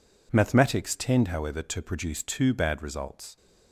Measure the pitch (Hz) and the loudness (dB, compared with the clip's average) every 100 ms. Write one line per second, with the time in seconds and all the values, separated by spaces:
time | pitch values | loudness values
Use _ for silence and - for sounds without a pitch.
0 | _ _ _ 110 101 120 139 113 - - | _ _ _ 2 6 4 4 2 -4 -6
1 | - 127 101 82 76 76 - - - 82 | 0 2 2 -2 -4 -6 -6 -8 -6 -6
2 | 85 76 - - 131 117 80 73 73 71 | -4 -6 -8 0 0 2 0 0 -6 -8
3 | 67 - - - _ _ _ | -10 -12 -20 -20 _ _ _